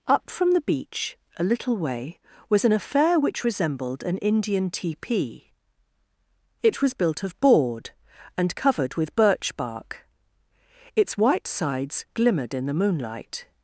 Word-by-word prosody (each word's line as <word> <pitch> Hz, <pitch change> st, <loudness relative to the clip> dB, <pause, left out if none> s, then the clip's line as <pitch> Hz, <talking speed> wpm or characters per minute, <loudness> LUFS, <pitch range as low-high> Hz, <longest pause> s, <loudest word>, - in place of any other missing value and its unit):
Up -, -, +3 dB
from 360 Hz, -1 st, +2 dB
the 360 Hz, -1 st, +4 dB
beach -, -, -3 dB, 0.2 s
a -, -, -2 dB
little 235 Hz, +4 st, 0 dB
way 135 Hz, -2 st, -5 dB, 0.3 s
was 210 Hz, +1 st, +4 dB
an 235 Hz, -, +6 dB
affair 295 Hz, +10 st, +3 dB
which 285 Hz, -4 st, -1 dB
resembled 140 Hz, -, -2 dB
an 180 Hz, +1 st, -2 dB
Indian 205 Hz, -3 st, +1 dB
tepee. 175 Hz, +6 st, -4 dB, 1.1 s
It 450 Hz, -10 st, +3 dB
was 275 Hz, -2 st, +3 dB
built 170 Hz, -6 st, -1 dB
of 190 Hz, -2 st, -7 dB
board 130 Hz, -, +4 dB, 0.5 s
and 180 Hz, -1 st, 0 dB
covered 200 Hz, -, +1 dB
with 160 Hz, -2 st, -2 dB
birch 215 Hz, -3 st, +3 dB
bark. -, -, -8 dB, 0.9 s
Its 425 Hz, -, +2 dB
white 235 Hz, +8 st, +3 dB
sides 140 Hz, -4 st, -3 dB
glimmered 185 Hz, -, +1 dB
in 130 Hz, 0 st, -3 dB
the 140 Hz, -, -2 dB
moonlight. 155 Hz, -, -3 dB
190 Hz, 140 wpm, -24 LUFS, 145-235 Hz, 1.1 s, an